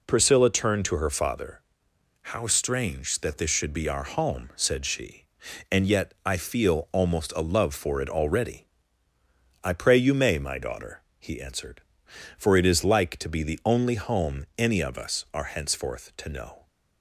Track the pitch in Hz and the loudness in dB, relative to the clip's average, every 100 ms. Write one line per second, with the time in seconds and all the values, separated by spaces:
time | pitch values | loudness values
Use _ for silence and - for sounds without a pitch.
0 | - 117 - 135 123 - 113 107 95 80 | 2 2 6 6 6 4 0 0 -2 -2
1 | 76 - 69 58 - - _ _ _ _ | -2 -2 -4 -4 -10 -14 _ _ _ _
2 | _ _ - 113 117 - - 127 110 65 | _ _ -12 -8 0 0 0 -2 -2 -4
3 | 69 - 80 - 80 - 76 76 76 69 | -6 -4 -4 -4 -2 -2 -4 -4 -4 -4
4 | 67 - 156 64 60 - - 67 69 - | -6 -4 -4 -4 -10 -4 -4 -2 -4 -8
5 | 55 - _ _ - - - 95 95 101 | -10 -18 _ _ -18 -18 0 0 4 2
6 | - _ 95 95 - 120 101 78 - 95 | 0 _ -4 -4 -2 2 2 2 0 2
7 | 92 85 78 80 80 107 85 71 73 69 | 2 0 -2 -4 0 2 0 -2 -4 -2
8 | 67 80 76 101 120 - _ _ _ _ | -2 0 0 0 -2 -10 _ _ _ _
9 | _ _ _ _ _ _ 92 85 131 127 | _ _ _ _ _ _ -6 2 6 6
10 | 127 139 127 78 69 67 60 53 53 - | 6 4 2 2 -2 -6 -8 -8 -12 -16
11 | _ _ - 60 65 - - - _ _ | _ _ -10 -10 -8 -10 -12 -18 _ _
12 | _ - - - 104 95 90 85 92 107 | _ -20 -20 -2 4 6 6 4 4 4
13 | 90 - 82 92 76 78 107 120 123 117 | 2 -4 -6 -4 -4 -2 2 2 2 -2
14 | - 110 78 69 - - 117 101 67 62 | -2 -2 -2 -4 -10 -2 0 0 -2 -6
15 | - - - 76 71 82 73 - 67 60 | -8 -8 -6 -8 -6 -6 -6 -4 -6 -8
16 | - - - 69 55 - _ _ _ _ | -14 -14 -10 -10 -12 -18 _ _ _ _